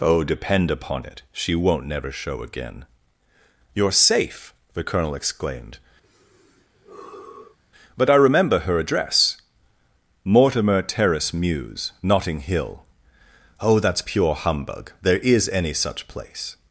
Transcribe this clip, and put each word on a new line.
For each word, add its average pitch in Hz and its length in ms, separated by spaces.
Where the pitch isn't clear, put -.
'Oh, 82 220
depend 82 480
upon 69 340
it - 160
she - 220
won't 85 320
never 71 260
show 67 300
again. 58 440
You're 101 160
safe!' - 640
the 85 100
Colonel 82 300
exclaimed. 65 640
'But 131 120
I 143 60
remember 139 460
her 87 180
address - 600
Mortimer 107 580
Terrace 92 520
Mews, 78 580
Notting 90 380
Hill.' 69 460
'Oh, 110 200
that's 92 220
pure 85 340
humbug; 71 580
there 92 180
is 113 300
any 87 240
such - 340
place.' - 480